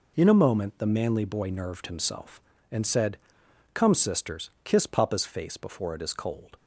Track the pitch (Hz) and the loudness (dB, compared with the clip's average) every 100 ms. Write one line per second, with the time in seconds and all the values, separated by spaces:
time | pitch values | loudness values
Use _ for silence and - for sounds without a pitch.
0 | _ - 185 214 147 107 101 _ 107 107 | _ 4 6 8 6 4 -2 _ 0 0
1 | 117 110 101 104 95 92 90 90 - 85 | 2 0 -2 -4 -4 -4 -8 -10 -10 -6
2 | - - - - _ _ _ 110 110 127 | -6 -8 -14 -20 _ _ _ -6 -2 0
3 | 107 - _ _ _ _ _ - 226 180 | 0 -4 _ _ _ _ _ 2 2 4
4 | - 87 - 82 - _ - 208 - - | 0 -4 -8 -12 -12 _ 0 0 2 0
5 | 113 101 - 92 82 - 92 - 87 80 | 0 0 -4 -8 -10 -12 -14 -8 -8 -6
6 | 80 - 92 76 - - | -8 -8 -8 -10 -16 -20